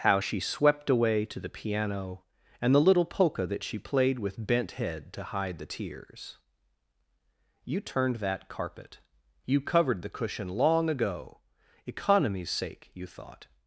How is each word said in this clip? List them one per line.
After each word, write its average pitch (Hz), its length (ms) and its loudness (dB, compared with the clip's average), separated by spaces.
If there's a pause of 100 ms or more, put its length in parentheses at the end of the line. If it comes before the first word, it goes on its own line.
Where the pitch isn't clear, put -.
How 98 180 6
she 98 220 -2
swept - 500 2
away 113 360 4
to 101 160 -10
the - 80 -8
piano, 101 720 -4 (380)
and 123 120 4
the 147 140 6
little 180 180 6
polka 156 400 2
that 90 200 -4
she - 140 -6
played 131 420 2
with 101 260 -4
bent 120 320 0
head 80 360 -6
to 98 200 -8
hide 95 240 -4
the 80 80 -8
tears? - 720 -10 (1300)
You 139 160 -2
turned 127 380 0
that 95 300 -2
carpet, - 520 -8 (440)
you 135 160 2
covered 131 440 2
the - 120 -10
cushion 104 340 -4
long 160 380 2
ago, 104 520 -4 (440)
economy's 107 680 0
sake, - 420 -8
you 90 140 -8
thought. - 400 -16 (180)